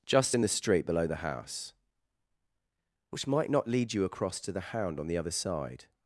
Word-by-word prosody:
"Just 135 -2 +5
in 120 -2 +4
the 105 - +4
street - - +3
below 85 -1 +1
the 80 0 -3
house." 75 -6 -6 1.4
"Which - - -5
might 145 +4 +2
not 140 -4 +3
lead 120 -1 +1
you 100 -3 +2
across 95 - -3
to - - -6
the - - -4
hound 95 -10 -4
on 75 - -5
the 85 +1 -1
other 85 0 -3
side?" 65 -5 -3
90 Hz, 200 wpm, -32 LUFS, 80-120 Hz, 1.4 s, Just